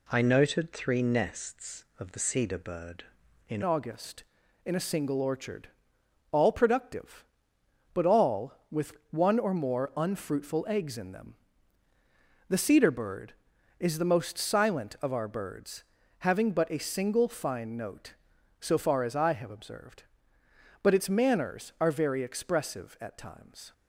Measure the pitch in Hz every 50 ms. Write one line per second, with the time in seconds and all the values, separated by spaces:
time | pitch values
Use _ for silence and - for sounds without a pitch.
0 | _ - - 120 120 123 127 135 147 143 - 175 160 - - - - - 123 123
1 | 123 120 120 120 101 90 - - - - - _ - - - - - _ _ -
2 | 101 90 - - - - - 135 120 92 95 85 - 90 87 85 85 85 87 -
3 | - - _ _ _ _ _ _ _ _ - 202 196 180 160 151 120 120 107 -
4 | - - - - - _ _ _ _ _ _ _ _ - 175 185 - - - 160
5 | 143 135 139 135 135 135 135 127 - - 98 104 - - _ _ _ _ _ _
6 | _ _ _ _ _ _ - 147 156 214 220 - 240 226 - 160 - - - 98
7 | - - - - - _ _ _ _ _ _ _ _ _ _ _ _ _ _ 185
8 | 160 175 208 233 196 135 110 98 113 135 - _ _ _ - 151 143 - - -
9 | _ _ - 156 175 196 214 240 220 196 190 175 147 131 123 123 135 139 - 147
10 | 160 185 202 185 - - 151 143 139 - 160 156 170 - 214 214 170 143 117 117
11 | 95 92 95 110 113 113 120 _ _ _ _ _ _ _ _ _ _ _ _ _
12 | _ _ _ _ _ _ _ _ _ _ 190 185 - - 294 302 247 170 127 120
13 | 113 101 95 107 117 - - _ _ _ _ _ _ _ _ _ - 175 156 156
14 | 175 175 175 175 - - - - - - - 208 208 220 185 135 104 104 - -
15 | - 135 131 120 110 104 107 113 101 90 - 110 - - - - - _ _ _
16 | _ _ _ _ - 185 185 196 226 226 170 175 160 - 165 143 - - - 190
17 | 190 208 208 233 240 226 - - - 143 131 120 117 110 117 117 113 101 92 107
18 | - - - _ _ _ _ _ _ _ _ _ - - 170 151 - 165 143 131
19 | 123 117 123 143 156 170 156 107 123 104 107 107 - - 113 - - - - -
20 | - _ _ _ _ _ _ _ _ _ _ _ - - - _ - 202 190 196
21 | - - 190 214 254 269 254 185 131 95 - - - - _ _ 160 165 147 143
22 | 156 143 131 135 127 120 - - - - 180 156 - - - 98 - - - _
23 | 117 - _ - - 87 - - - - - - - - _ _ _